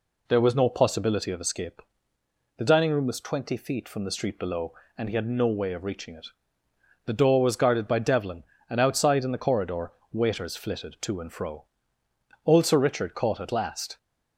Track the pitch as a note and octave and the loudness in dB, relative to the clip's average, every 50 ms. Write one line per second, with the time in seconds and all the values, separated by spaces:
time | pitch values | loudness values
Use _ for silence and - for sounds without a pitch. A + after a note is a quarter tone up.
0 | _ _ _ _ _ _ A#2+ A#2+ A#2 B2 A#2 C3+ B2+ A#2+ - - C3 A#2 - A#2 | _ _ _ _ _ _ 4 4 6 4 4 4 2 2 4 4 2 4 4 0
1 | G2+ A2 G#2+ G2 - G#2 F2+ F2 E2+ - - - F2+ E2+ _ - _ _ _ _ | 0 0 -2 0 -2 -4 -6 -6 -6 -8 -6 -6 -8 -10 _ -18 _ _ _ _
2 | _ _ _ _ _ _ _ _ _ _ _ - A#2 B2+ D#3+ D#3+ E3 D#3+ D3+ D3 | _ _ _ _ _ _ _ _ _ _ _ -4 2 4 4 4 4 2 0 0
3 | C#3 B2 - - - - D#3+ C#3+ B2 - C3 A2+ - - C#3 A2+ - - - A2+ | 0 -2 -4 -6 -6 -6 -6 -6 -4 -4 -6 -6 -4 -6 -6 -6 -8 -8 -8 -8
4 | G2 F#2+ - - - G2 - _ - F2+ F2 E2+ E2 E2 _ - _ _ _ - | -6 -6 -6 -4 -4 -6 -4 _ -6 -4 -4 -4 -6 -8 _ -18 _ _ _ -10
5 | A#2 G#2 G#2 A2+ A2 A2+ B2 B2 B2 A#2 A2 G2+ G2 F#2+ F2+ G2+ F#2 G2 G2 - | -8 -4 -2 -2 -2 -2 0 0 0 0 0 -2 -2 -4 -4 -4 -6 -6 -8 -8
6 | - - E2 D#2+ - - _ _ _ _ _ _ _ _ _ _ _ _ _ _ | -12 -16 -14 -16 -18 -20 _ _ _ _ _ _ _ _ _ _ _ _ _ _
7 | _ - A2+ G#2 C#3 C3+ C3+ C3 B2+ B2+ A#2+ - C#3 B2 A#2+ A#2 G#2+ - A#2+ A#2 | _ -6 2 4 4 6 6 4 4 2 2 2 2 2 2 0 0 0 -2 0
8 | A2+ C#3+ C3 A#2+ G2+ F#2 F2 E2 - _ _ _ _ _ A#2+ A#2+ B2+ C3+ C3 - | 2 2 0 0 0 -4 -10 -12 -16 _ _ _ _ _ 0 2 2 2 2 2
9 | - D3+ C#3+ C#3 B2+ C3 B2+ A#2 - C#3 C3 G#2+ F#2 E2+ F2 E2+ E2+ - _ _ | 2 4 2 2 0 -2 -6 -2 0 2 2 2 0 -2 -4 -6 -6 -8 _ _
10 | _ _ - A2 A#2 A2+ G2+ - F2+ E2 - - - A2 F#2+ - - E2 - _ | _ _ -2 0 0 0 0 -2 -8 -8 -10 -8 -8 -8 -8 -8 -10 -14 -12 _
11 | - - G#2 F2+ E2 E2 - - F2+ D#2+ D2+ D2+ _ _ _ _ _ _ _ _ | -6 -6 -6 -6 -8 -12 -8 -8 -8 -8 -8 -12 _ _ _ _ _ _ _ _
12 | _ _ _ _ _ _ _ _ _ - D#3 E3 D#3 - D#3+ C#3+ B2+ D3+ - - | _ _ _ _ _ _ _ _ _ 6 6 6 6 6 4 4 4 2 0 -2
13 | G#2+ F2 _ - - A2+ F#2+ - F2+ F2+ A#2+ A#2 G2+ D#2 - - - - - _ | -6 -6 _ -2 -2 -2 -2 -4 -4 -4 -2 -2 -2 -4 -6 -10 -12 -12 -12 _
14 | _ _ _ _ _ _ _ | _ _ _ _ _ _ _